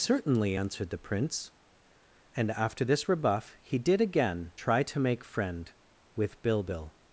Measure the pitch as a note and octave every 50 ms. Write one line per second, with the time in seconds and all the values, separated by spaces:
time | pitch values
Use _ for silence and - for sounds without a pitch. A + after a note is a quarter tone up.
0 | - - B3 C#4 - D3+ B2+ A2+ G#2 G2+ F#2+ F#2+ G2 G2 - - G2+ E2 - F2
1 | - - G#2 G2 A#2 D#3 - - - - _ _ _ _ _ _ _ _ _ _
2 | _ _ _ _ _ _ _ - A#2 G#2+ A2 G#2+ A2 A2+ - - B2+ A#2 C#3+ C#3+
3 | - - F#3 D#3+ D3+ A2+ G2 A2 - - - - - - - B2 A#2+ E3+ F#3 G3
4 | A3+ G3 F3+ E3 B2+ G2+ F2 F2 E2+ E2+ - - - - A2+ B2 C#3+ - - D3
5 | C3+ B2+ A#2+ A#2+ - - - - G2+ F#2 F2 E2+ E2+ - - _ _ _ _ _
6 | _ _ _ A2+ G#2+ G2+ - - - A#2 A2 G#2 G2 F#2+ F#2 D#2+ D#2 D2+ _ _
7 | _ _